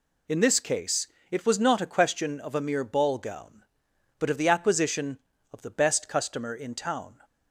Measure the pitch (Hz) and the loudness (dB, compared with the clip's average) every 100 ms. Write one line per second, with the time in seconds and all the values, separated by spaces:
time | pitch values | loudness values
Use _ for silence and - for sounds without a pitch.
0 | _ _ - 156 247 - - 117 85 - | _ _ -4 2 4 2 0 -4 -2 -4
1 | - _ _ 180 226 202 247 226 170 - | -4 _ _ -2 0 4 4 2 0 2
2 | 175 - 156 143 - 147 143 143 127 143 | 2 2 -4 -4 -4 -4 -2 -2 0 0
3 | 147 131 110 85 53 - _ _ _ _ | 0 0 -8 -10 -14 -20 _ _ _ _
4 | _ _ 147 139 160 170 208 165 165 - | _ _ -4 0 2 4 2 2 0 0
5 | 143 131 _ _ _ - 117 - 151 - | -6 -8 _ _ _ -14 -12 2 2 2
6 | - 147 - 127 117 117 131 120 170 147 | -2 -4 -2 -6 -8 -8 -10 -8 -6 -6
7 | 92 127 _ _ _ | -10 -20 _ _ _